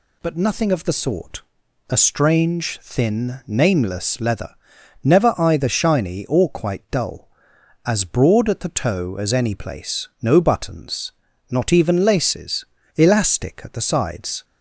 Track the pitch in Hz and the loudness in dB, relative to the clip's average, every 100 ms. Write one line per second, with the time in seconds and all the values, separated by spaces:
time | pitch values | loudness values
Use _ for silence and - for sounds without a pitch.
0 | _ _ 170 156 208 - 214 180 - - | _ _ -8 -2 -2 0 -2 0 -2 -2
1 | 139 95 - - _ _ _ _ - 123 | -4 -6 -8 -16 _ _ _ _ -4 0
2 | - - 147 160 165 170 - - - - | 0 2 2 4 2 -2 -6 -12 -8 -2
3 | 117 107 123 131 - 107 175 180 104 90 | -2 -2 -6 -8 -4 2 4 4 0 -2
4 | - - 113 113 - _ _ - - - | -8 -4 -4 -4 -8 _ _ -20 -20 -4
5 | 131 180 233 - 165 156 131 - 165 147 | 4 6 6 2 2 2 0 0 2 2
6 | 92 92 - 160 180 - 104 98 _ 135 | 0 -8 0 2 2 -2 -6 -8 _ -4
7 | 104 - _ _ _ _ _ _ - 110 | -4 -8 _ _ _ _ _ _ -4 -2
8 | 95 123 143 220 220 190 180 - 127 95 | 0 4 4 4 2 -2 -6 -4 -4 -2
9 | 90 98 104 127 120 101 - 71 - - | -4 -4 -2 0 -2 -4 -10 -12 -8 -10
10 | - _ 110 160 160 113 - 87 - - | -10 _ 4 4 4 -2 -6 -14 -12 -12
11 | - _ _ _ _ 123 - 175 165 175 | -12 _ _ _ _ -4 2 4 4 2
12 | 202 196 - - 80 - - _ _ - | 2 0 -2 -6 -8 -10 -10 _ _ 2
13 | 160 208 - - 87 - - - - 151 | 4 4 0 -2 -6 -12 -12 -8 -4 -2
14 | 87 82 - - _ _ | -4 -8 -10 -12 _ _